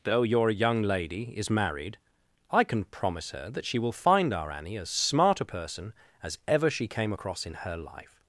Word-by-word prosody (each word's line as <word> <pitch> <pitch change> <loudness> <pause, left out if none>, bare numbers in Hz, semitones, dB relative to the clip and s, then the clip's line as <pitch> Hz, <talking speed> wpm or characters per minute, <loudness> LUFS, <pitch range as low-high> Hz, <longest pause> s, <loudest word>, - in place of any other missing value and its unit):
Though 120 +1 +3
your 115 -1 +4
young 115 +1 +2
lady 100 +3 -2
is 105 - -3
'married, 100 -10 -1 0.5
I - - +6
can 105 -4 -3
promise 85 -5 -5
her - - -10
that - - -7
she 120 - -1
will 120 0 -1
find 180 +5 +4
our 75 -2 -4
Annie 80 +9 -9
as 95 - -8
smart 185 +7 +4
a - - -2
person 90 +4 -9 0.3
as 85 - -6
ever 155 +1 +4
she 125 -5 -3
came 105 +1 -2
across 95 -2 -6
in 80 - -10
her 85 +1 -8
life. 80 -3 -14
105 Hz, 205 wpm, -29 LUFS, 85-120 Hz, 0.5 s, I